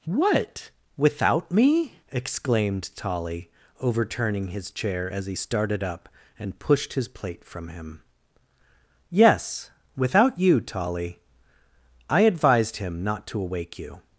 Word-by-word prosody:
"What! 290 Hz, -, 0 dB, 0.3 s
without 150 Hz, +4 st, +2 dB
me?" 280 Hz, -, +3 dB
exclaimed 115 Hz, -7 st, -2 dB
Tolly, 85 Hz, -2 st, -6 dB, 0.3 s
overturning 110 Hz, -5 st, -1 dB
his 95 Hz, 0 st, -8 dB
chair 95 Hz, -3 st, -4 dB
as 100 Hz, -1 st, -6 dB
he 95 Hz, -, -5 dB
started 105 Hz, 0 st, -2 dB
up 90 Hz, -3 st, -7 dB, 0.3 s
and 100 Hz, -3 st, -8 dB
pushed 145 Hz, -2 st, +1 dB
his 130 Hz, -4 st, -2 dB
plate 90 Hz, -3 st, -11 dB
from 85 Hz, -1 st, -12 dB
him. 80 Hz, -2 st, -13 dB, 1.1 s
"Yes, -, -, +4 dB, 0.3 s
without 190 Hz, -, +4 dB
you, 180 Hz, -10 st, +5 dB
Tolly; 85 Hz, -2 st, -6 dB, 0.9 s
I 155 Hz, +9 st, +4 dB
advised 130 Hz, -, +4 dB
him 90 Hz, -4 st, -6 dB
not 105 Hz, 0 st, -3 dB
to 110 Hz, -, -5 dB
awake 90 Hz, -3 st, -6 dB
you." -, -, -12 dB
105 Hz, 125 wpm, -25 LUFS, 90-135 Hz, 1.1 s, you